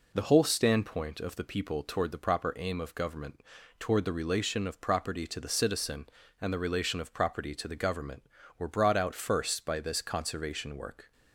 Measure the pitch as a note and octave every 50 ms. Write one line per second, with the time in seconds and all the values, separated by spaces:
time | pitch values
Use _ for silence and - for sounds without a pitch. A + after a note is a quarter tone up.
0 | _ _ _ G2 - - C#3+ D#3+ D#3 - - - - A2+ A2 A2 G#2+ - - E2+
1 | D#2+ D#2 D2+ - - F2+ - - F2 - - G2+ F#2 - D#2+ D2+ D2 - - G2+
2 | F2+ E2 E2 E2 - F#2+ F2+ E2+ - E2+ - - F2 F#2 F2+ F2 E2 - - -
3 | E2+ E2 E2 D2 D2 C#2+ - _ - - - - - - _ _ - - A2 G#2
4 | - G2 E2+ E2 D#2+ E2 F2+ G#2 G#2 - - G#2+ G2 F#2 - _ - - F#2+ F#2
5 | - - F2+ E2+ D#2+ - - - - D#2+ - - A#2 G#2+ G2 - - - D2 C#2+
6 | D2 - _ - - - _ _ G2+ G2 F#2+ F2+ F2+ F2 F2 F2+ F2+ - - F2
7 | D#2+ - _ - F#2 E2 - - - D2 D2 - - D#2 E2+ - - F#2 F2 E2+
8 | C#2+ C#2+ C2 - _ _ _ - - - - _ F2 D#2+ - G#2+ G#2+ G#2 G#2 G2
9 | F#2 F2 - - - - G#2+ E2+ D#2+ - - - _ - D#2+ D#2 D2+ D#2+ D2+ -
10 | - - - E2 D#2 - - D#2 D#2 D2+ D2 - - D2 D2 C2+ - - - -
11 | - _ _ _ _ _